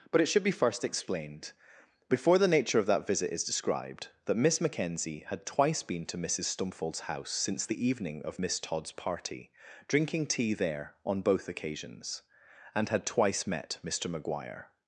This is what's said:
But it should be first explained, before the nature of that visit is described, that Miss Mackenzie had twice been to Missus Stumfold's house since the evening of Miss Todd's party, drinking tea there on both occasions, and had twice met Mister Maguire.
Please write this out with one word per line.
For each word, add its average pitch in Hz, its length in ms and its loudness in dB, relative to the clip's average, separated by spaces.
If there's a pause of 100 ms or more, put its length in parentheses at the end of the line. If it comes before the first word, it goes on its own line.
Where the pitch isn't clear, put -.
But 165 120 6
it 160 40 6
should 185 180 4
be 196 80 4
first - 320 2
explained, 78 680 -6 (580)
before 170 280 6
the 196 100 6
nature 147 320 4
of 98 80 2
that 95 200 4
visit 90 240 0
is 82 140 -4
described, 67 640 -4 (160)
that 98 100 2
Miss 147 240 4
Mackenzie 85 680 -2
had 98 180 -6
twice 156 380 2
been 85 240 -4
to - 100 -8
Missus 85 300 -2
Stumfold's 90 540 -4
house 69 300 -6
since - 340 -2
the 113 200 -2
evening 85 380 -2
of - 180 -6
Miss 90 200 -2
Todd's - 340 -6
party, - 580 -6 (360)
drinking 156 400 2
tea 110 280 2
there 78 400 -2 (100)
on 98 160 0
both 95 280 4
occasions, - 760 -8 (500)
and 107 160 0
had 107 160 0
twice 101 400 2
met - 380 -4
Mister 87 260 -4
Maguire. 73 600 -6 (180)